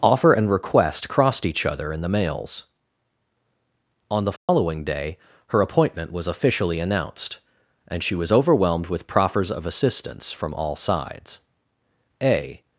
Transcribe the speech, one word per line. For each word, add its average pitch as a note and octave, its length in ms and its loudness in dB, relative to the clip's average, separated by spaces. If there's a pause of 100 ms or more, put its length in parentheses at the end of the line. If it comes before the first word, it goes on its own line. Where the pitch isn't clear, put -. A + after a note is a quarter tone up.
Offer C3 300 6
and G#2+ 160 4
request F#2+ 580 2
crossed - 380 2
each E2 200 -2
other D#2 280 -4
in D#2 80 -6
the E2+ 80 -4
mails. F#2 540 -2 (1500)
On G#2 140 0
the G2 80 0
following E2+ 520 0
day D2 340 -6 (300)
her A2 140 2
appointment F#2+ 500 0
was E2+ 160 -4
officially F2 520 0
announced, F2+ 600 -4 (480)
and F2 140 -6
she - 120 -4
was E2+ 180 -2
overwhelmed G2+ 540 4
with E2+ 220 -6
proffers F#2+ 440 2
of D#2 140 -8
assistance - 680 -4
from D2+ 220 -6
all D#2 220 -4
sides. C2 640 -6 (800)
A D2+ 400 0 (160)